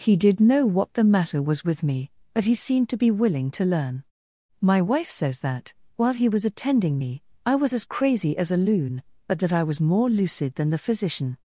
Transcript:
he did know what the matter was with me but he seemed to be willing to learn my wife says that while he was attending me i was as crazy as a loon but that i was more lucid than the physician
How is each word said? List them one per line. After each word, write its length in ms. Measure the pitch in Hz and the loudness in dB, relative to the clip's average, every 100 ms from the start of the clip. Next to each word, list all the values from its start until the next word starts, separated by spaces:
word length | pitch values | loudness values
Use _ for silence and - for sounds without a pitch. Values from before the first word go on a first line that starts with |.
he 140 | - | 2
did 240 | 190 202 196 | 4 4 4
know 260 | 220 269 | 4 4
what 300 | 254 180 - | 2 0 -2
the 80 | - | 2
matter 400 | 214 202 170 147 | 4 4 2 -2
was 200 | 143 151 | 0 -2
with 200 | 170 156 | -2 -2
me 260 | 147 131 139 - - | -2 -4 -6 -14 -6
but 120 | 226 | -2
he 100 | 202 | 0
seemed 340 | 240 - 262 240 | 0 0 0 0
to 80 | 226 | 0
be 140 | 233 | 0
willing 400 | 202 226 143 131 | 2 0 0 -4
to 120 | - | -2
learn 400 | 185 170 135 127 - _ _ _ _ _ | -2 0 -2 -8 -12 _ _ _ _ _
my 220 | 190 190 | 2 2
wife 300 | 180 285 339 | 2 -2 -2
says 300 | - 147 127 | -4 -4 -2
that 340 | 139 127 - - - | -6 -6 -10 -20 -20
while 180 | - 233 | -2 -2
he 140 | 240 240 | 0 0
was 160 | 208 | 0
attending 560 | 214 - 269 262 175 139 | -2 -4 0 0 2 -2
me 280 | 127 131 - - | -4 -8 -14 -8
i 120 | - - | -2 0
was 160 | 277 | 0
as 120 | 247 | -2
crazy 540 | - - 269 240 151 151 | -6 -2 0 2 0 -2
as 140 | 170 | -2
a 40 | 180 | 0
loon 460 | 196 208 131 127 - - - | 2 0 0 -6 -12 -20 -6
but 140 | 170 | -2
that 120 | 180 | 0
i 120 | 170 | 0
was 160 | 156 147 | -2 0
more 280 | 156 190 247 | 2 2 2
lucid 460 | 214 185 - 139 | 0 0 -2 -4
than 160 | - 151 | -2 -2
the 80 | 160 | -2
physician 580 | - 220 185 - 131 123 _ | -2 -2 -2 -4 -6 -8 _